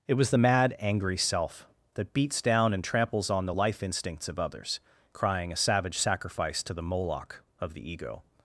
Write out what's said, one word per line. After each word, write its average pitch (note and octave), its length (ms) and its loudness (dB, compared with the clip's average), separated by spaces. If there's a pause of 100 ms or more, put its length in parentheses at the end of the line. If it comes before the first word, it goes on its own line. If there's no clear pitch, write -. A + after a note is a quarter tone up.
It C#3 80 2
was C3 160 2
the C3+ 60 6
mad, B2+ 440 6
angry G2 380 0
self - 500 -2 (280)
that G#2 180 -4
beats C#3 280 0
down A2+ 300 4
and F#2 120 -2
tramples A2+ 460 0
on F#2+ 160 0
the F2+ 80 -2
life G2+ 300 0
instincts F2+ 460 -6
of E2+ 100 -8
others, - 420 -6 (340)
crying F#2 400 -2
a E2 40 -6
savage F#2+ 400 0
sacrifice - 680 -2
to - 100 -8
the E2 100 -6
Moloch F2 600 -4 (180)
of E2 120 -6
the D#2+ 180 -10
ego. D#2 340 -10 (180)